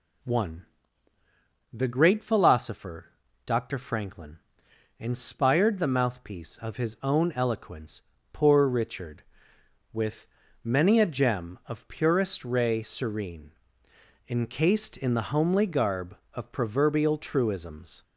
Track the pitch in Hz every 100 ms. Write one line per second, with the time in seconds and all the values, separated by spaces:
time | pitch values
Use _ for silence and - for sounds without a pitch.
0 | _ _ 127 120 92 82 - _ _ _
1 | _ _ _ _ _ _ _ 110 123 123
2 | 165 214 - 220 170 123 - 107 95 82
3 | - _ _ _ - 120 127 131 - 110
4 | 101 - 76 80 _ _ _ _ _ _
5 | 113 123 - - 131 156 214 196 156 127
6 | 123 123 - 92 82 - 113 107 117 110
7 | 135 147 170 127 127 110 - 82 78 -
8 | _ _ _ - 151 143 139 123 113 -
9 | 85 76 _ _ _ _ _ _ _ 113
10 | 110 - - _ _ _ 117 131 175 226
11 | 196 131 131 98 85 90 - 117 _ -
12 | 160 180 185 - 123 123 120 113 113 -
13 | 120 107 95 82 73 _ _ _ _ _
14 | _ _ _ 120 117 - 165 214 - -
15 | 131 117 107 151 165 190 208 151 107 92
16 | 90 92 _ - - - 113 113 151 151
17 | 151 151 - 143 117 98 85 76 82 -
18 | _